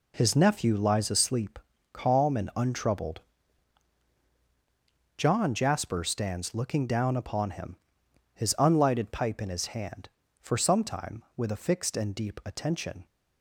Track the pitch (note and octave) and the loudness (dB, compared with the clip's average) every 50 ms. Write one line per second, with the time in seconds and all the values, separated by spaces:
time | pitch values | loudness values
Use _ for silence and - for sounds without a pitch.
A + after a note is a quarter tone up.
0 | _ _ _ - B2+ A2 - C#3 E3+ G#3 G#3 - - A#2 G#2+ G2+ G#2 G#2 G#2 A2 | _ _ _ 2 2 4 6 6 6 6 4 4 0 2 2 4 4 4 4 4
1 | G#2+ - G#2+ - - - C3 A#2+ G#2+ G2 _ - _ _ _ _ _ _ - - | 2 0 2 0 2 2 0 -2 -2 -4 _ -16 _ _ _ _ _ _ -18 -2
2 | - B2+ B2+ C3+ C#3+ D3 C#3 A2+ - - - A#2+ A#2+ B2+ B2 - - A#2 G#2 F2 | 2 4 4 4 4 2 0 -2 -2 -2 -2 -2 0 0 -2 0 0 0 0 0
3 | E2+ D#2+ D#2 - _ _ _ _ _ _ _ _ _ _ _ _ _ _ _ _ | -4 -8 -8 -10 _ _ _ _ _ _ _ _ _ _ _ _ _ _ _ _
4 | _ _ _ _ _ _ _ _ _ _ _ _ _ _ _ _ _ _ _ _ | _ _ _ _ _ _ _ _ _ _ _ _ _ _ _ _ _ _ _ _
5 | _ _ _ - - D3 F#3 A#3 A3 D3+ A2 - B2+ C#3 D3 - - - G2 F2 | _ _ _ 0 2 2 2 4 0 0 0 2 2 2 2 0 -2 -4 -4 -4
6 | E2+ - - - G#2+ G2 F2+ F2 F2 - - A2+ B2+ - - D3 C3 A#2+ A#2+ A#2 | -4 -4 -4 -4 -4 -4 -4 -6 -6 -6 -6 -6 -4 -2 -2 -2 0 0 0 0
7 | B2+ C3 B2+ B2+ A2+ - - G#2 G#2 G2+ - - - - F#2+ _ _ _ _ _ | 2 0 0 -2 -4 -4 -2 -2 -2 -2 -4 -8 -10 -12 -12 _ _ _ _ _
8 | _ _ _ _ _ _ _ - A#2 G2+ - - C3+ D#3+ E3 D3+ C#3+ C3+ B2 A#2+ | _ _ _ _ _ _ _ -4 -2 -2 2 4 4 6 6 6 6 4 4 0
9 | G#2+ - - - C3 A#2 A2 - G#2+ F#2+ F2+ F2+ - - - A#2+ G#2 F2 - - | -2 -4 -4 -2 -2 -2 -2 -4 -6 -6 -4 -6 -6 -6 -6 -8 -8 -8 -10 -14
10 | - - _ _ _ _ _ _ _ - - A2+ - - F3+ A3 A3 - - - | -18 -20 _ _ _ _ _ _ _ -2 -2 0 4 4 2 2 2 -2 -6 -8
11 | F2+ F#2 G2 A2 _ _ _ - A#2+ G#2 G#2+ - - - F3+ F3+ - - - A2+ | -8 -10 -12 -12 _ _ _ -4 -2 -2 -2 -4 0 0 0 0 -2 -6 -4 -2
12 | G#2+ G#2 F#2+ - A2 G2+ - - - G#2 - - - D3 E3 - - - - F#2+ | -4 -4 -4 -4 -6 -6 -6 -8 -12 -12 -12 -6 -2 -2 -2 -2 -4 -10 -10 -12
13 | F2 _ _ _ _ _ _ _ | -18 _ _ _ _ _ _ _